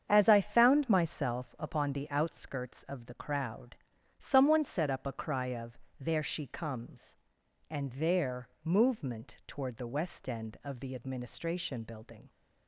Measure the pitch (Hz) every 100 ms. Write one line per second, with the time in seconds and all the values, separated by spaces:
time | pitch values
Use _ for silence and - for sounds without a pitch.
0 | - 214 208 208 - - 240 285 277 190
1 | 170 - 131 123 - - 156 160 143 135
2 | 147 143 165 - - 131 127 - - 135
3 | 117 - - 143 123 127 123 - _ _
4 | _ _ - 269 277 311 302 - 147 135
5 | 135 - - 135 127 120 117 - - -
6 | 139 156 147 - 143 - 156 123 117 120
7 | - - _ _ _ _ _ 143 139 127
8 | 160 185 135 127 123 _ 160 190 254 233
9 | 135 113 113 - - - 131 117 120 135
10 | 180 - - 113 110 - 143 127 131 131
11 | 131 131 120 - 165 175 - 123 113 110
12 | 113 110 123 _ _ _